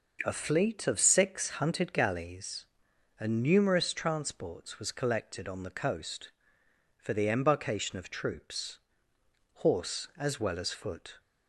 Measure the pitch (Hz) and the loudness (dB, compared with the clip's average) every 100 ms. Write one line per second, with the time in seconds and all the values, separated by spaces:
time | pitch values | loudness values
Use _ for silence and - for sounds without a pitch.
0 | _ - 110 - - 151 214 220 - 104 | _ -6 -4 -4 2 4 2 0 -2 4
1 | - - 196 - - - 151 - 175 - | 6 6 4 0 -6 0 0 2 0 4
2 | 113 87 85 90 - - - _ _ _ | 2 2 -6 -10 -10 -12 -14 _ _ _
3 | _ _ 110 113 127 196 202 180 - - | _ _ 0 2 4 6 6 2 2 -2
4 | 165 156 143 - 87 82 - - 107 - | -2 -2 -4 -8 -10 -10 -14 -10 -10 -2
5 | 123 110 - - 98 95 92 - 139 87 | 0 0 -2 -10 -8 -6 -8 -2 -2 -2
6 | - - - _ _ _ _ _ _ _ | -6 -12 -14 _ _ _ _ _ _ _
7 | - 107 104 117 139 143 - 104 - 95 | -4 0 2 4 4 2 0 -4 -4 -8
8 | - - 123 80 _ - - - _ _ | -10 -6 -4 -6 _ -10 -10 -14 _ _
9 | _ _ _ _ _ - 165 101 - - | _ _ _ _ _ 2 2 4 -2 -8
10 | - - 143 131 104 87 90 - 107 82 | -10 -6 -6 -2 -2 -2 -6 -6 -8 -8
11 | - - _ _ | -12 -20 _ _